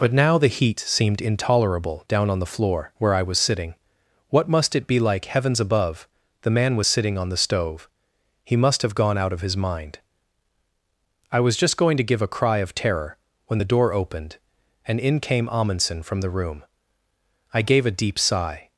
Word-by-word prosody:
But 120 Hz, -1 st, +3 dB
now 155 Hz, +5 st, +5 dB
the 145 Hz, -, +6 dB
heat 115 Hz, -2 st, 0 dB
seemed 105 Hz, -3 st, +1 dB
intolerable 100 Hz, -7 st, 0 dB
down 105 Hz, -1 st, +1 dB
on 95 Hz, -, -2 dB
the 90 Hz, -2 st, -5 dB
floor, 100 Hz, -1 st, -3 dB
where 105 Hz, -3 st, +2 dB
I 95 Hz, -1 st, +1 dB
was 90 Hz, 0 st, -2 dB
sitting; 90 Hz, -6 st, +1 dB, 0.5 s
what 150 Hz, +4 st, +3 dB
must 160 Hz, -3 st, +2 dB
it -, -, -3 dB
be 125 Hz, -2 st, +2 dB
like 105 Hz, -4 st, 0 dB
heavens 130 Hz, -2 st, 0 dB
above, 105 Hz, -7 st, -1 dB, 0.4 s
the 115 Hz, -, 0 dB
man 125 Hz, 0 st, +2 dB
was 105 Hz, -, +1 dB
sitting 105 Hz, -3 st, +2 dB
on 90 Hz, -1 st, -5 dB
the 90 Hz, -, -5 dB
stove! 80 Hz, -2 st, -1 dB, 0.6 s
He 120 Hz, -, 0 dB
must 130 Hz, +3 st, +3 dB
have 120 Hz, -5 st, -2 dB
gone 105 Hz, -2 st, +1 dB
out 95 Hz, -1 st, -1 dB
of 90 Hz, -, -6 dB
his 95 Hz, 0 st, -3 dB
mind. 85 Hz, -6 st, -6 dB, 1.3 s
I 120 Hz, -, +3 dB
was 120 Hz, -2 st, +3 dB
just 175 Hz, +8 st, +2 dB
going 165 Hz, -3 st, +3 dB
to 130 Hz, -, +1 dB
give 115 Hz, 0 st, 0 dB
a 105 Hz, -, -1 dB
cry 110 Hz, -1 st, 0 dB
of 95 Hz, -2 st, -5 dB
terror, 90 Hz, -11 st, -3 dB, 0.3 s
when 110 Hz, -, -2 dB
the 105 Hz, -, 0 dB
door 120 Hz, +1 st, +2 dB
opened, 85 Hz, -5 st, -6 dB, 0.5 s
and 115 Hz, 0 st, -2 dB
in 135 Hz, +5 st, +1 dB
came 120 Hz, -3 st, -1 dB
Amundsen 95 Hz, -7 st, -1 dB
from 95 Hz, +3 st, -5 dB
the 95 Hz, -, -3 dB
room. 85 Hz, -5 st, -6 dB, 0.9 s
I 115 Hz, -, +2 dB
gave 135 Hz, +3 st, +4 dB
a 115 Hz, -, +1 dB
deep 100 Hz, +1 st, -3 dB
sigh. -, -, 0 dB
105 Hz, 200 wpm, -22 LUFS, 95-120 Hz, 1.3 s, the